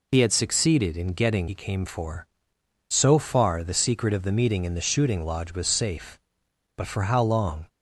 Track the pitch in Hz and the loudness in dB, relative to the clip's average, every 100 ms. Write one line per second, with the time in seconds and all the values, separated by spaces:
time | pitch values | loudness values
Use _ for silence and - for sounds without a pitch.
0 | _ 131 117 - 113 - 160 156 92 80 | _ 4 4 2 0 0 2 2 2 -2
1 | 90 90 117 107 85 101 - 95 92 - | -4 0 0 0 -2 -6 -6 -4 -4 -6
2 | 80 85 - _ _ _ _ _ _ - | -8 -10 -14 _ _ _ _ _ _ 2
3 | 135 151 - 127 104 85 85 85 - 117 | 4 4 4 2 2 0 -2 -2 0 0
4 | 113 101 95 104 120 98 87 85 - - | 0 0 0 2 2 0 -2 -4 -2 0
5 | 143 92 80 80 82 90 85 - 113 80 | 2 0 -2 -6 -6 -4 -2 0 -2 -6
6 | - - _ _ _ _ _ - 95 113 | -12 -20 _ _ _ _ _ -12 -8 -4
7 | 98 123 113 113 98 78 80 _ | 0 2 2 2 0 -4 -12 _